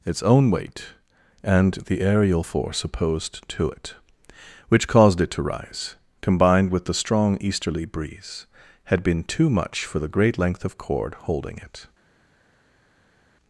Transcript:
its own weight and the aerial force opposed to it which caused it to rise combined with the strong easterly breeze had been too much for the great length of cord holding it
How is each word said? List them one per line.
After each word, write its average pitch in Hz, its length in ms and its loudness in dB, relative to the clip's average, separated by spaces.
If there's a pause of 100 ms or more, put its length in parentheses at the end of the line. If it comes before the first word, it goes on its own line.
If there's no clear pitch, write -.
its 87 200 -6
own 127 260 6
weight - 380 -4 (560)
and 95 320 4 (100)
the - 160 -2
aerial 95 420 2
force - 440 -6
opposed - 640 -6
to - 200 -2
it - 260 -14 (720)
which 113 180 2
caused 104 320 6
it 85 120 0
to 78 120 -6
rise - 540 -10 (240)
combined 92 500 4
with 90 140 -2
the 87 80 -4
strong 104 480 0
easterly 82 420 -4
breeze - 640 -12 (380)
had 95 180 0
been 85 220 0
too 160 240 0
much - 360 -2
for - 140 -6
the 78 100 -4
great 107 300 0
length 90 240 -2
of - 140 -8
cord 67 380 -6
holding - 420 -6
it - 320 -20 (1600)